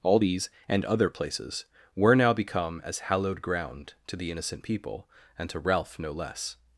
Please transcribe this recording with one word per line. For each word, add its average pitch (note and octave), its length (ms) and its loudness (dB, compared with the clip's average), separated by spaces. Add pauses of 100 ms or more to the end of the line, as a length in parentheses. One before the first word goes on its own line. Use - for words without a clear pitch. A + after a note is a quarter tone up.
All G2 160 6
these F#2 320 2 (180)
and G2 180 2
other G#2+ 240 2
places - 560 -8 (300)
were G#2+ 200 6
now A#2+ 180 6
become E2+ 520 -2
as - 160 -6
hallowed F#2+ 400 0
ground C#2+ 540 -4 (120)
to F#2+ 100 -8
the F2 140 -4
Innocent - 320 -6
People, - 460 -6 (280)
and E2 140 -6
to E2 80 -6
Ralph F2 400 0
no D#2 140 -6
less. - 440 -8 (200)